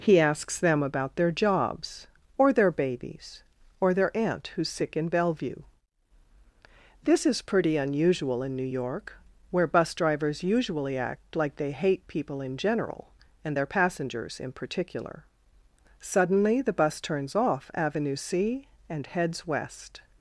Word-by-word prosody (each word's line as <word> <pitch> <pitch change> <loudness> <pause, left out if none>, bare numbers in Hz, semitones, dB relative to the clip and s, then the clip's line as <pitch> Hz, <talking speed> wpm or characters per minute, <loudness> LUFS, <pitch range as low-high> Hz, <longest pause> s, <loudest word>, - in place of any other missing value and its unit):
He 195 -5 +8
asks 150 -1 +2
them 160 -5 +4
about 135 -1 -3
their 170 -1 +3
jobs, 190 +4 0 0.3
or 275 0 +7
their 225 -8 +5
babies, 130 -6 -6 0.4
or 185 -1 +4
their 190 0 +2
aunt 220 -3 -1
who's 165 -2 -1
sick 160 - -4
in 160 +2 -1
Bellevue. 170 -2 -1 1.4
This 335 +2 +5
is 285 -9 +2
pretty 175 -6 +2
unusual 145 -2 +1
in 135 0 -5
New 130 0 -4
York, 130 - -6 0.3
where 180 -3 +3
bus 170 -3 +4
drivers 150 -3 0
usually 180 - 0
act 125 - -6
like 150 -4 -1
they 145 -2 -4
hate 190 +4 0
people 145 -3 -6
in 130 -1 -7
general 205 - -2 0.3
and 150 -3 -3
their 140 0 +1
passengers 140 - -1
in 130 - -8
particular. 170 +8 -7 0.7
Suddenly 200 +6 +3
the 225 -6 -1
bus 155 -3 +1
turns 140 -3 -4
off 135 - +1
Avenue 150 -4 -1
C 215 - -2 0.2
and 150 -5 -7
heads 170 -1 -3
west. - - -6
165 Hz, 145 wpm, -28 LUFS, 140-190 Hz, 1.4 s, He